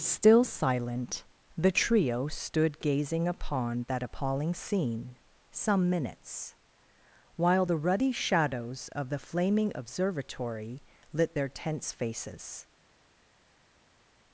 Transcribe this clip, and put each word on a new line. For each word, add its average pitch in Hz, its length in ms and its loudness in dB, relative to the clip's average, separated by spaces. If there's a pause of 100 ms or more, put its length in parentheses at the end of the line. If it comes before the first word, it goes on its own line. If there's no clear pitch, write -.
Still 226 400 6
silent, 123 800 -2 (320)
the 175 140 6
trio 143 560 2
stood 156 520 0
gazing 151 480 0
upon 123 600 -2
that 127 120 -2
appalling 139 520 -2
scene 123 600 -2 (360)
some 185 380 0
minutes, - 640 -6 (800)
while 180 300 4
the 170 140 2
ruddy 190 340 2
shadows 131 760 0
of 135 200 -6
the 143 80 -2
flaming 196 560 0
observatory 127 1080 -6 (300)
lit 156 220 0
their 139 140 0
tense - 460 -6
faces. - 720 -8 (1700)